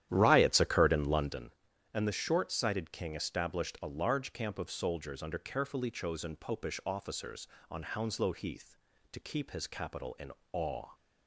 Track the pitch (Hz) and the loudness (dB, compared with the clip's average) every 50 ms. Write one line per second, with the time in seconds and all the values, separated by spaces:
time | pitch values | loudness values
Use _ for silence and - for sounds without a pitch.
0 | _ _ 90 95 104 120 151 139 82 69 - - - - - 92 82 76 78 76 | _ _ 6 6 8 10 10 8 8 8 6 4 4 4 6 6 6 8 6 4
1 | 71 71 76 78 73 71 - 65 60 57 _ _ _ _ _ _ _ _ - 110 | 4 4 2 2 2 0 -4 -8 -10 -12 _ _ _ _ _ _ _ _ -4 0
2 | 107 104 101 - - - 160 180 185 - - - 127 110 98 98 82 - - - | 0 0 0 -2 0 0 0 0 0 -2 -4 -2 0 0 0 -2 -4 -6 -8 -6
3 | 90 80 78 76 - - - 90 87 85 82 87 82 - - - - 78 71 73 | -6 -6 -4 -4 -6 -2 0 0 -2 0 0 -2 -2 -2 -4 -8 -8 -6 -2 0
4 | 85 107 131 139 127 - _ - 117 107 98 - 90 - - - 101 90 85 82 | 0 2 0 0 -4 -8 _ -4 -4 -4 -2 -4 -6 -6 -4 -2 0 0 -2 -2
5 | 76 73 69 67 78 80 80 82 _ - - 135 139 - - 131 123 117 - - | -4 -8 -8 -8 -6 -6 -6 -6 _ -4 -4 -4 -4 -2 -4 -4 -4 -4 -4 -4
6 | - 85 82 78 - 80 78 - - - 113 - - 80 73 - _ 92 95 98 | -4 -4 -4 -4 -6 -6 -8 -8 -6 -6 -6 -4 -4 -6 -6 -4 _ -4 -4 -4
7 | - - - - - 60 55 - - _ - - - _ 80 82 - - - 110 | -4 -6 -8 -6 -8 -8 -12 -12 -16 _ -20 -20 -16 _ -10 -8 -8 -6 -4 -2
8 | 113 110 - - 110 95 85 - - 90 71 - - - - _ _ _ _ _ | -2 -2 0 0 0 0 0 -2 -6 -6 -6 -8 -14 -20 -20 _ _ _ _ _
9 | _ _ - - _ - - 151 135 - - 82 - - - - 85 78 - 71 | _ _ -14 -14 _ -6 -4 -4 -4 -4 -6 -8 -8 -8 -6 -6 -6 -6 -6 -6
10 | - 64 - - 73 67 64 _ _ _ - 90 80 76 65 58 55 - - _ | -8 -8 -8 -8 -10 -12 -12 _ _ _ -4 -2 -2 -2 -4 -6 -8 -12 -18 _
11 | _ _ _ _ _ | _ _ _ _ _